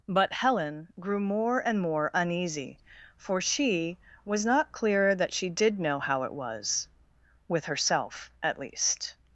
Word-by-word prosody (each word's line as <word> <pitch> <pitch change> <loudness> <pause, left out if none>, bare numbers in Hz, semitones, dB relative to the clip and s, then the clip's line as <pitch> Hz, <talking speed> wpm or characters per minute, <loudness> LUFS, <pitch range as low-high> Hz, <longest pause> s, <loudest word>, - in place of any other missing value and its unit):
But 195 0 +3
Helen 160 -12 0
grew 200 +2 -2
more 220 +5 +1
and 235 -4 0
more 155 -4 0
uneasy, 175 -5 -2 0.4
for 190 -2 -2
she 180 - +1 0.3
was 210 +1 0
not 285 +6 +3
clear 200 -3 +3
that 180 -3 -1
she 185 - -1
did 210 +4 +2
know 145 -4 0
how 135 -1 0
it - - -5
was, 110 -7 -2 0.6
with - - -1
herself - - 0
at - - 0
least. - - 0
185 Hz, 150 wpm, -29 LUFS, 155-210 Hz, 0.6 s, But